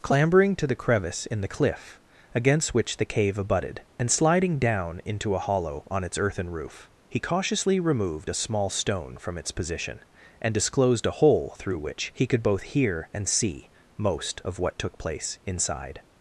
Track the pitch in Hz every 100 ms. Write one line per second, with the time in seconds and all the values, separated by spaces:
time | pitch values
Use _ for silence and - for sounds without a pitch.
0 | - 139 156 185 196 190 143 120 - 113
1 | 87 - - 110 98 - 131 - - -
2 | _ - - 123 127 151 - 117 - -
3 | 110 - 101 101 98 92 64 - - -
4 | 120 - 160 180 185 147 120 104 85 85
5 | - 104 110 92 - 98 80 71 - 95
6 | 90 80 101 98 87 82 69 - - _
7 | _ 120 - 175 190 214 196 190 165 131
8 | 95 78 - - - 107 98 - - 98
9 | 67 64 - 85 - - 82 80 - -
10 | - - - - 113 107 - - 127 120
11 | 98 - 156 104 69 - - 87 73 -
12 | - - 131 117 113 98 - 147 120 82
13 | - - 98 - 107 67 - _ _ -
14 | 104 76 - - - 90 90 - 92 -
15 | 85 73 - - - 90 - 69 67 -
16 | _ _